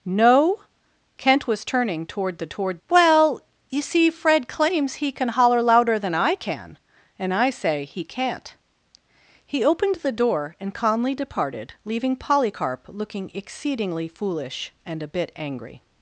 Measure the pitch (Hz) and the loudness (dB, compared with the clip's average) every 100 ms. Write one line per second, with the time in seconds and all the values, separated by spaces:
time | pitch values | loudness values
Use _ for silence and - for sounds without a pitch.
0 | 185 190 233 262 320 427 _ _ _ _ | -2 4 6 6 4 0 _ _ _ _
1 | _ - 269 277 - 214 - 254 233 160 | _ -2 2 4 2 -4 -2 -2 0 -4
2 | 160 - 190 170 160 - 190 175 _ 349 | -6 -4 -4 -4 -10 -4 -4 -6 _ 4
3 | 339 311 311 254 _ _ _ 269 - 339 | 6 6 4 0 _ _ _ -8 -2 2
4 | 330 320 320 311 240 - 311 349 277 - | 2 2 2 2 0 -2 0 2 -2 -2
5 | 285 - 247 226 240 240 240 233 233 214 | -6 -2 -2 4 4 4 4 4 4 0
6 | 196 165 226 370 214 135 85 - _ _ | 0 0 0 -2 -4 -8 -10 -18 _ _
7 | _ - 185 185 262 262 180 151 143 - | _ -8 -4 0 0 0 -2 -2 -4 -8
8 | 165 - 254 131 - _ _ _ _ _ | -8 -6 -6 -6 -12 _ _ _ _ _
9 | _ _ _ _ _ 285 240 330 392 349 | _ _ _ _ _ 0 2 2 0 0
10 | 285 226 240 165 147 - 196 - 226 226 | -2 0 0 0 -4 -8 -8 -2 -2 0
11 | 247 277 269 - 143 120 107 - 208 226 | -2 -4 -6 -2 -4 -4 -12 -14 -6 -4
12 | 262 254 - 285 233 - 143 127 - 202 | -2 -4 0 2 2 -2 -4 -4 -10 -10
13 | 214 208 190 - - - 294 262 196 165 | -8 -6 -8 -10 -14 -8 -4 -2 -2 -4
14 | 165 _ 202 165 135 - - _ - 160 | -6 _ -4 -4 -6 -10 -12 _ -10 -8
15 | 151 180 170 - 147 127 113 120 _ _ | -6 -4 -4 -6 -8 -8 -10 -18 _ _